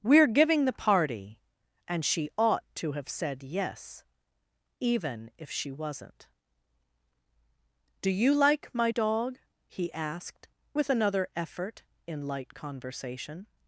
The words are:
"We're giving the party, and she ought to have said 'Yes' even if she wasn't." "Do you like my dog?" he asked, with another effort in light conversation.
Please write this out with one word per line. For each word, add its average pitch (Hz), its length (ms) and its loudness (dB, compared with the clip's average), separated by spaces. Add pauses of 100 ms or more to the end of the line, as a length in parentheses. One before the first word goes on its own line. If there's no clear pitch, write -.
"We're 294 240 8
giving 294 380 4
the 262 80 0
party, 135 680 0 (460)
and 170 160 -2
she - 320 -2
ought 220 280 2 (120)
to 151 180 -4
have 139 140 -6
said 139 360 -6
'Yes' 143 600 -6 (760)
even 160 580 -2
if - 140 -12
she - 200 -6
wasn't." 143 560 -8 (1700)
"Do 190 80 2
you 214 240 4
like 285 400 2
my 233 160 0
dog?" 226 540 0 (260)
he 175 260 -4
asked, 160 540 -8 (260)
with 285 160 0
another 202 460 0
effort 180 480 -6 (240)
in 147 220 -6
light 139 260 -6
conversation. 135 920 -10 (180)